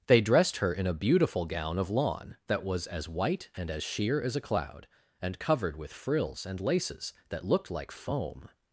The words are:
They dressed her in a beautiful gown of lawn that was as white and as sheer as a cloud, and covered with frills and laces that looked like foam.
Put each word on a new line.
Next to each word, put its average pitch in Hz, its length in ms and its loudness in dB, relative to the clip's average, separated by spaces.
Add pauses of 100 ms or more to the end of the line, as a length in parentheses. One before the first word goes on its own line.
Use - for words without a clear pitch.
They 120 140 10
dressed 120 360 6
her 90 160 2
in 92 140 0
a 90 60 2
beautiful 104 520 2
gown 80 320 -2
of 92 120 0
lawn 113 580 -2
that 104 160 0
was 92 240 -2
as 82 220 -6
white 95 480 -2
and 90 140 -4
as 78 120 -4
sheer 117 380 -2
as 127 160 -4
a - 40 -2
cloud, - 460 -4 (340)
and 92 180 -4
covered 101 380 0
with 76 160 -10
frills 123 540 -4
and 95 140 -6
laces - 520 -2 (160)
that 80 160 -6
looked 139 260 0
like 76 200 -4
foam. 87 580 -6 (240)